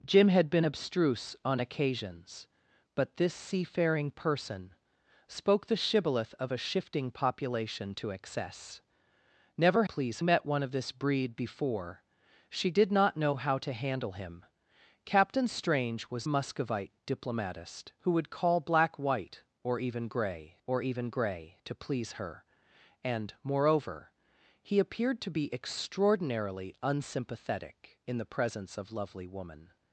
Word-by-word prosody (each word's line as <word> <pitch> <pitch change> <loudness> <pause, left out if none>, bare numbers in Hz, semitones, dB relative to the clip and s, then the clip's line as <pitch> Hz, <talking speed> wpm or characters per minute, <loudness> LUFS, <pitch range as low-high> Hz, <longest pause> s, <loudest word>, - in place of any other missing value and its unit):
Jim 200 +1 +9
had 180 -5 +6
been 165 0 +5
abstruse 150 - 0
on 135 -1 +2
occasions, 120 - -3 0.5
but - - -1
this 175 -1 +2
seafaring 165 -5 0
person 110 - -3 0.5
spoke 200 0 +2
the 225 - +3
shibboleth 150 - +2
of 130 0 -4
a 125 - 0
shifting 150 -3 -2
population 115 -5 -2
to 110 - -5
excess. 95 -2 -8 0.8
Never 180 +8 +7
please 140 - -3
met 170 0 +5
one 145 0 +1
of 135 -2 -3
this 130 -3 -2
breed 130 -2 0
before, 115 -7 -4 0.5
she 185 - +1
did 200 +4 +5
not 200 -4 +5
know 150 -2 +3
how 135 0 +1
to 140 +1 -5
handle 130 -2 -3
him. 90 -3 -12 0.6
Captain 205 +6 +5
Strange 125 - -1
was 120 +4 -4
a - - -7
Muscovite 130 -8 -2
diplomatist, 105 -10 -5
who 180 - +2
would 165 -3 +1
call 175 -1 +3
black 160 +1 +4
white, 135 - -2 0.2
or 125 -1 0
even 120 -1 -3
grey 95 -9 -4
or 125 -1 0
even 125 -2 -2
grey, 95 - -3
to - - -8
please 125 -7 -4
her; - - -9 0.6
and, 115 -5 -3
moreover, 140 +1 +2 0.5
he 200 0 +3
appeared 230 +5 0
to 195 - -5
be 150 -7 -2
extraordinarily 120 - 0
unsympathetic 140 -2 -4
in 125 -1 -2
the 110 - -5
presence 110 -7 -3
of 105 0 -9
lovely 95 -4 -7
woman. 85 -3 -13
130 Hz, 140 wpm, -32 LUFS, 110-160 Hz, 0.8 s, Jim